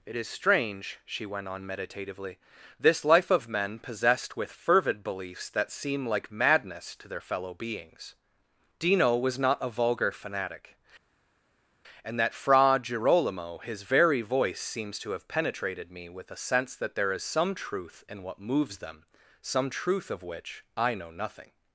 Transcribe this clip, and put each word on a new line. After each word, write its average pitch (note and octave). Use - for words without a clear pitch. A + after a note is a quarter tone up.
It A2+
is A#2
strange," A#2
she -
went G2
on F#2+
meditatively, F#2+
"this D#3
life E3+
of C#3
men G#2
possessed A#2+
with G#2+
fervid C#3
beliefs F#2+
that G#2+
seem C#3
like G#2+
madness A2
to -
their F#2
fellow F#2
beings. F2
Dino D#3+
was B2+
not C3+
a B2+
vulgar A#2
fanatic; F#2+
and A#2
that A2+
Fra C3+
Girolamo, A2+
his G#2
very C#3
voice A2
seems G#2+
to G#2+
have F#2
penetrated G2
me F2
with F#2
a F#2
sense B2+
that A2+
there G2
is G2
some F3+
truth -
in G2+
what F#2
moves A2+
them: D#2+
some C3
truth -
of F2+
which E2+
I A#2+
know F2
nothing." F#2